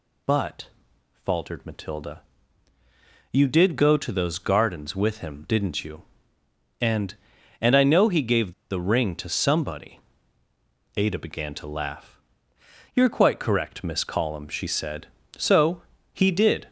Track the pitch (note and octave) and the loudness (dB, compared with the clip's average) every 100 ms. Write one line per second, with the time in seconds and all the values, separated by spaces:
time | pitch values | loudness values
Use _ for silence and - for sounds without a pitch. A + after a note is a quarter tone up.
0 | _ _ - C#3+ F2+ - - _ _ _ | _ _ 0 0 0 -8 -20 _ _ _
1 | _ _ - F2 D#2+ D#2+ F2+ - - D#2 | _ _ -2 -2 -4 -10 -10 -12 -8 -8
2 | D2 D2+ _ _ _ _ _ _ _ _ | -8 -14 _ _ _ _ _ _ _ _
3 | _ _ _ C3+ C#3 D#3 F#3 C#3 D3 D3+ | _ _ _ 2 4 4 4 4 4 4
4 | - F#2+ F2 E2 - G2 A2+ E2 D2 G2 | 0 -2 -2 -4 0 2 2 -2 -8 -2
5 | G#2+ G#2+ E2 D2 D#2 A2 G2 - D2+ D#2 | -2 -2 -10 -10 -2 0 0 -4 -10 -14
6 | _ _ _ _ _ _ _ _ A#2 A2 | _ _ _ _ _ _ _ _ -2 0
7 | G2 - _ _ _ _ A#2+ C#3 C#3 D#3+ | -4 -8 _ _ _ _ 2 4 6 6
8 | G#3+ F3 A#2 A#2 G2 - _ F#2 F2+ A#2+ | 4 2 2 0 0 -8 _ -4 0 0
9 | A2 E2+ E2+ - - D#3+ A#2 D2+ - - | 0 -4 -8 -2 0 0 -2 -8 -14 -20
10 | _ _ _ _ _ _ _ _ _ - | _ _ _ _ _ _ _ _ _ -2
11 | G#2 F2 E2 - D2+ D2 D2 D2+ D2 C#2+ | -2 -2 -8 -8 -8 -8 -8 -6 -6 -8
12 | - _ _ _ _ _ _ - - - | -18 _ _ _ _ _ _ -20 -4 2
13 | B3+ - E3+ G#2+ - G2 D#2 - E2+ D#2 | 2 4 2 2 0 0 -2 -6 -6 -6
14 | - F2 D#2 D2+ D2+ - E2 - D#2 D2+ | -4 -2 -2 -6 -10 -8 -6 -6 -6 -10
15 | - _ _ - - F#3 E3 F3+ _ _ | -14 _ _ -10 2 4 4 -2 _ _
16 | _ - F#3+ F3 G#3+ F2 - | _ 2 2 4 2 2 -4